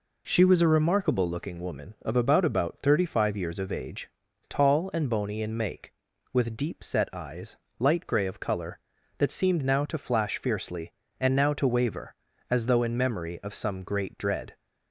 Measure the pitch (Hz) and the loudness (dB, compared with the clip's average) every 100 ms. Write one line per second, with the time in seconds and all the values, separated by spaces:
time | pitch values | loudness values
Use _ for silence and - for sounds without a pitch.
0 | _ _ - - 185 180 170 156 156 196 | _ _ -2 4 6 6 6 4 4 2
1 | - 107 87 87 95 87 87 71 73 - | 0 0 -2 -2 -6 -6 -8 -8 -12 -8
2 | - 123 120 160 170 98 87 - 143 151 | -2 0 2 2 2 0 -2 -2 2 2
3 | 180 117 107 104 85 92 95 82 67 98 | 2 0 0 0 -4 -4 -4 -4 -6 -10
4 | - _ _ _ _ - 139 147 180 170 | -14 _ _ _ _ 0 2 2 0 -2
5 | 139 110 101 107 110 113 104 - - _ | 0 0 -2 -4 -4 -2 -4 -6 -16 _
6 | _ _ _ 127 113 113 156 - - 117 | _ _ _ 0 0 -2 -4 -4 -2 0
7 | 101 90 76 82 101 - _ _ 127 170 | 0 -4 -8 -10 -12 -14 _ _ 2 2
8 | - 113 95 - - 95 85 - _ _ | 0 0 0 -4 -4 -2 -4 -10 _ _
9 | _ _ 139 - 185 170 131 139 143 151 | _ _ -2 2 2 2 2 0 0 -6
10 | - 117 104 - 127 104 - 87 82 _ | 0 0 0 -2 -2 -2 -4 -8 -8 _
11 | _ _ 131 135 147 147 135 123 120 - | _ _ 0 2 2 2 2 2 0 -2
12 | 62 _ _ _ _ 127 113 120 117 120 | -10 _ _ _ _ 0 4 2 2 0
13 | 131 101 82 87 104 - 107 95 92 101 | 0 -2 -4 -6 -6 -4 -4 -4 -2 -2
14 | 98 - 101 87 64 - _ _ _ | -2 -2 -2 -2 -6 -18 _ _ _